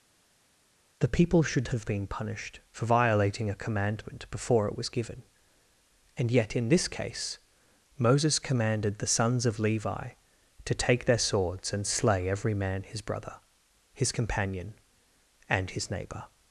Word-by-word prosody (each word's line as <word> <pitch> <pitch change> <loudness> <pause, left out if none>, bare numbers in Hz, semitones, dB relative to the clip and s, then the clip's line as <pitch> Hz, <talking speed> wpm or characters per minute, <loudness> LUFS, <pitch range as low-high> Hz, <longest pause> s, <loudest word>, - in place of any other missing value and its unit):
The - - +3
people 175 -2 +5
should 135 -2 0
have 120 -4 -3
been 100 -3 -3
punished 110 +4 -8
for 115 - -6
violating 110 -3 +3
a 100 - -4
commandment 105 -2 -5
before 110 -4 +1
it - - -7
was 120 0 -3
given. 120 0 -6 0.9
And 115 - -1
yet, 125 -2 +3
in 120 -1 0
this 175 +2 +5
case, - - -5 0.6
Moses 140 +6 +5
commanded 110 -5 0
the - - -4
sons 120 +1 +3
of 110 -3 0
Levi 110 0 -2 0.5
to - - -1
take 125 -1 +2
their 125 -3 +5
swords 95 -2 0
and 100 0 -3
slay 95 -2 +2
every 100 +3 -1
man 95 -1 -3
his 105 +2 -9
brother, - - -8 0.6
his - - +1
companion, 105 -3 -3 0.7
and 95 -1 +1
his - - -4
neighbor. - - -8
110 Hz, 145 wpm, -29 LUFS, 100-120 Hz, 0.9 s, people